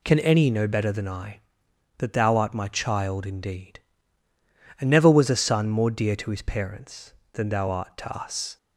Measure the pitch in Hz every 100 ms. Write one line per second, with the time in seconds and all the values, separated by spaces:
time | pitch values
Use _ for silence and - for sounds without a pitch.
0 | - 156 160 160 143 107 107 107 104 101
1 | 98 92 101 104 _ _ _ _ _ -
2 | 117 123 110 113 107 113 101 - - 101
3 | 98 95 95 95 95 92 92 - _ _
4 | _ _ _ _ _ _ - - 135 151
5 | 160 151 131 123 - 110 107 107 113 110
6 | 107 101 - 101 - 110 92 101 - -
7 | - _ _ - 104 101 95 92 - -
8 | - - - - - - _